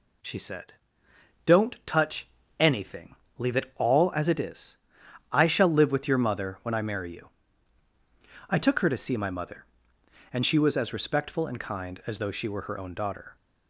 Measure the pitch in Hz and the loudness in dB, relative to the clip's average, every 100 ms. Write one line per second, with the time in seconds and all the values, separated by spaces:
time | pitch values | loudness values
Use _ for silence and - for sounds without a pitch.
0 | _ _ - 104 - 90 - _ _ _ | _ _ -12 -10 -10 -12 -14 _ _ _
1 | _ _ _ _ - 175 226 - - 160 | _ _ _ _ 6 6 6 -6 -2 0
2 | 156 - - _ _ - 156 117 95 90 | 0 -4 -14 _ _ 2 2 2 -4 -14
3 | 85 - _ - 123 120 131 - 117 139 | -16 -20 _ -6 -2 -2 -4 -4 2 4
4 | 180 151 151 160 92 - - - _ _ | 4 0 0 0 -4 -8 -16 -18 _ _
5 | - - _ 131 160 - 185 151 147 135 | -20 -20 _ 4 4 6 4 6 6 4
6 | 135 131 117 104 95 95 117 113 107 101 | 2 2 2 0 -4 -6 -4 -4 -4 -6
7 | 87 85 85 _ _ _ _ _ _ _ | -8 -12 -18 _ _ _ _ _ _ _
8 | _ _ _ - - 175 - 269 175 123 | _ _ _ -20 -4 0 0 2 0 0
9 | - 117 101 90 87 - _ _ _ _ | -2 -4 -2 -6 -8 -12 _ _ _ _
10 | _ _ - 127 127 156 147 135 117 110 | _ _ -8 -4 0 2 2 0 -4 -6
11 | - 147 - - 156 120 - 98 90 90 | -2 -2 -2 -6 -6 -8 -8 -8 -8 -10
12 | - 104 101 - 113 101 - 98 92 85 | -10 -6 -6 -4 -6 -6 -8 -8 -8 -6
13 | 104 95 - _ _ _ | -6 -8 -16 _ _ _